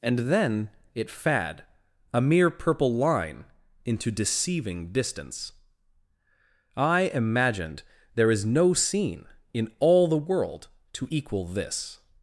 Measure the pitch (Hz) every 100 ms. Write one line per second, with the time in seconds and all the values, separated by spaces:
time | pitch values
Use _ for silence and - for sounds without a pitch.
0 | 120 120 120 196 165 107 107 - _ 117
1 | 110 - 165 131 80 80 - _ _ _
2 | _ 120 131 170 175 170 - 156 135 117
3 | 147 135 80 62 - _ _ _ - 110
4 | 117 107 104 - - 175 110 87 85 107
5 | 120 - 69 - - - _ _ _ _
6 | _ _ _ _ _ _ _ - 147 175
7 | 190 131 113 117 127 101 80 71 - _
8 | _ - 113 107 107 135 180 180 - 202
9 | 160 82 - - _ 117 113 _ 156 180
10 | 175 156 156 190 90 76 - _ _ -
11 | 131 156 - 98 85 95 85 - - -
12 | _ _